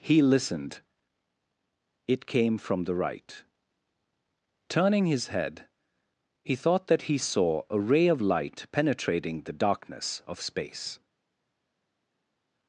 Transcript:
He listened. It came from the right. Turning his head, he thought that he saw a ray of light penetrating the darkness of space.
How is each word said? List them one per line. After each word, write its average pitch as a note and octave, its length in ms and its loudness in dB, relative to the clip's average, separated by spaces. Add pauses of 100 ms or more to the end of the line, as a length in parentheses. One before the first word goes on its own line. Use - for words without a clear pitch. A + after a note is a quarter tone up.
He D3+ 200 6
listened. B2 580 2 (1300)
It B2+ 180 0
came A2+ 320 2
from F#2 280 -2
the F2+ 100 -2
right. D2 480 -6 (1200)
Turning G3 380 2
his D3 220 0
head, D#2+ 400 -6 (760)
he C3+ 120 -2
thought F3 320 0
that D#3+ 160 4
he C#3+ 160 0
saw E2+ 500 0
a G#2 100 0
ray C#3 280 4
of D3 160 2
light F2 500 -2
penetrating E2+ 680 -2
the D2+ 180 -12
darkness - 640 -4
of - 140 -12
space. - 640 -10 (1700)